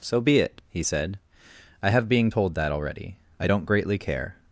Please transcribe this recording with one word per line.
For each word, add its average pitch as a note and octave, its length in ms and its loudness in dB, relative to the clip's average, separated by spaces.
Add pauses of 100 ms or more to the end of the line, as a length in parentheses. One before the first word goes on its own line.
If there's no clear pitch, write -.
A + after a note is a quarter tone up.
"So A#2+ 160 0
be C3 200 4
it," - 280 -2
he E2+ 140 -6
said. E2 400 -4 (640)
"I G2 80 2
have A2+ 180 2
being A#2 220 4
told G2 280 0
that D2+ 180 0
already. D2+ 420 -6 (240)
I F#2+ 80 -2
don't G2 220 0
greatly G2+ 320 0
care." - 380 -6 (140)